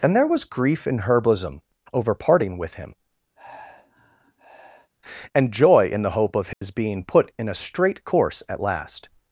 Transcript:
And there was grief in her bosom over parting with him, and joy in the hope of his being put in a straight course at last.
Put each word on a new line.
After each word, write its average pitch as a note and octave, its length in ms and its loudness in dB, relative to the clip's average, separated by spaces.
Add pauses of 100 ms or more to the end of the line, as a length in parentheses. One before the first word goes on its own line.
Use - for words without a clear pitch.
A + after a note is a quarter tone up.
And E3+ 120 2
there C4 100 4
was D#4 200 -2
grief C#3 420 -2
in A#2+ 180 -4
her A#2+ 160 4
bosom F#2+ 420 0 (320)
over A2+ 220 0
parting A#2 420 2
with E2+ 180 -8
him, - 200 -14 (2500)
and C3 160 4
joy B2 380 6
in G#2+ 120 -2
the G2 140 -2
hope A2 180 0
of G2+ 140 -2
his - 240 -12
being G#2 320 -4
put - 340 2
in A2 120 -6
a - 140 -4
straight - 420 -2
course - 420 0
at - 140 -8
last. F#2 480 -6 (220)